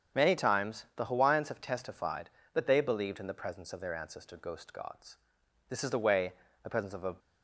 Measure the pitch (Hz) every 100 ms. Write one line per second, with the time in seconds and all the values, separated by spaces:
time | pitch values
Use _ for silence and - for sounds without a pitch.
0 | _ 131 156 185 120 101 104 110 - -
1 | 113 123 135 151 151 127 - 123 - -
2 | 82 78 87 _ _ 160 143 135 135 107
3 | 101 98 95 95 98 90 85 90 90 82
4 | 78 - - 85 87 82 - - - -
5 | - - _ _ _ _ _ 127 135 120
6 | 107 98 90 - _ _ - 117 101 95
7 | 92 90 _ _